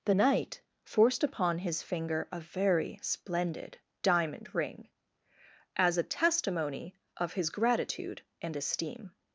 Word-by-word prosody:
The 200 -2 +4
knight 265 +8 +3 0.2
forced 240 +5 +4
upon 180 -12 +1
his 175 -3 -2
finger 165 -2 -2
a 175 - -4
very 185 +3 0
splendid 175 -3 -3 0.2
diamond 170 -5 +1
ring, - - -3 0.9
as 175 -2 +4
a - - +4
testimony 185 - 0 0.2
of 175 0 -2
his 175 -5 0
gratitude 235 +6 0 0.2
and 165 -2 -5
esteem. 185 - -3
180 Hz, 120 wpm, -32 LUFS, 165-205 Hz, 0.9 s, The